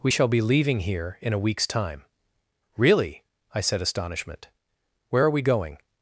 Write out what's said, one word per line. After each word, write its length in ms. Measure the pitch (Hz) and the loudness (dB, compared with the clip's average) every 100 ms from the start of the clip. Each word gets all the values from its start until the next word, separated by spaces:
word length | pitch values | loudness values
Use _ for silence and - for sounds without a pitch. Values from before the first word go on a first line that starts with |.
'We 80 | 131 | 0
shall 180 | - 127 | 2 4
be 140 | 117 | 4
leaving 400 | 110 139 143 117 | 4 2 2 0
here 360 | 90 92 85 - | -2 -4 -6 -6
in 120 | 120 | -2
a 60 | 104 | 0
week's 280 | 107 104 - | 0 -2 -2
time.' 360 | 117 92 71 _ _ _ _ _ _ _ - | -2 -4 -8 _ _ _ _ _ _ _ 0
'Really!' 460 | 127 196 90 - _ _ _ | 4 4 2 -8 _ _ _
I 60 | 110 | -4
said 220 | - 95 | -2 -2
astonishment. 680 | 90 - 87 82 - 76 - _ _ _ _ _ _ | -2 -4 -6 -8 -10 -16 -18 _ _ _ _ _ _
'Where 160 | 123 | 2
are 60 | 156 | 2
we 120 | 147 | 2
going?' 360 | 131 117 80 73 _ _ | 2 0 -2 -10 _ _